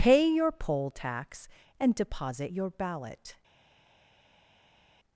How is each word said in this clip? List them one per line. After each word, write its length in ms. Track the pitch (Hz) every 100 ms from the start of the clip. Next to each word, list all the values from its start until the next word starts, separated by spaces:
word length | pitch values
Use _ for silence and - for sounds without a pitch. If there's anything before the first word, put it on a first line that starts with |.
Pay 260 | 233 277 320
your 240 | 320 320
poll 380 | 311 - 143 139
tax 640 | - 131 120 139 - - - _ _
and 160 | 262
deposit 600 | 220 208 - 131 127 139
your 200 | 175 190
ballot. 680 | - 185 165 117 - - - _ _ _ _ _ _ _ _ _ _ _ _ _ _ _ _ _